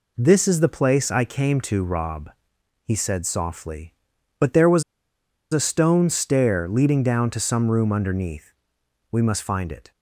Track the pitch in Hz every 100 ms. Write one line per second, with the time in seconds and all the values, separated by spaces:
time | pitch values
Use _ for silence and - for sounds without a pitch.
0 | _ - 123 196 - 170 160 - 131 139
1 | - 113 120 - 139 139 - 101 90 85
2 | 82 78 76 _ _ _ _ _ - 110
3 | - 92 85 98 85 82 82 78 82 _
4 | _ _ _ _ 139 160 170 175 - _
5 | _ _ _ _ _ 156 - - 160 175
6 | 175 - - 135 123 92 85 113 143 143
7 | 123 120 120 110 - 117 117 113 110 104
8 | 95 95 90 76 _ _ _ _ _ _
9 | _ 113 113 101 - 95 87 67 - _